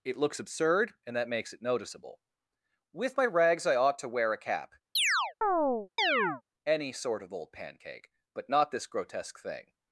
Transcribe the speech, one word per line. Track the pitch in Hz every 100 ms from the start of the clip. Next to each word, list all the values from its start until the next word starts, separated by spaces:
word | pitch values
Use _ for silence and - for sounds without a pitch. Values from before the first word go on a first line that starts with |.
It | 135 123
looks | 147 -
absurd | 110 - 160 180 233 _
and | -
that | 120 120
makes | 117 -
it | -
noticeable... | 120 120 101 - 65 - _ _ _ _ _ _ _
With | 170 247
my | 262
rags | 247 170 165 170
I | 175 127
ought | 135 139
to | 127
wear | 120 113
a | 107
cap, | - 92 67 _ _ - - - 906 - 427 349 285 240 196 - 370 269 185 147 _ _ -
any | 156 139
sort | - 131 107
of | 92
old | 92 76
pancake, | - 80 - 78 62 - _ _
but | - -
not | 143 147
this | 120 -
grotesque | 107 90 95 - -
thing. | 95 67 - _ _